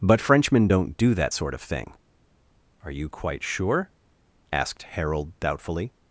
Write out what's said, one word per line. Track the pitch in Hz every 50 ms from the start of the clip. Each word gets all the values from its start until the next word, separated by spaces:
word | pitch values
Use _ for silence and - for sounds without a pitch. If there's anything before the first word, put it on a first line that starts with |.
| 101
But | 95 110 113
Frenchmen | - - 139 143 143 - 135 123 107
don't | 98 98 92 90 - -
do | - 117 123 113
that | 90 73 64 -
sort | - 78 71 64
of | -
thing." | - - - 64 53 - - _ _ _ _ _ _ _ _ _ _ _ _ _ _ _ _ _ -
"Are | 76
you | 71 71 76 78
quite | - - - 85 71 -
sure?" | - - - - 95 95 131 175 190 - _ _ _ _ _ _ _ _ _ _ _ _ -
asked | 71 - - - - -
Harold | - - - 80 76 78 76 76 78 - _
doubtfully. | - 76 73 71 - - 82 85 101 127 _ _ _ _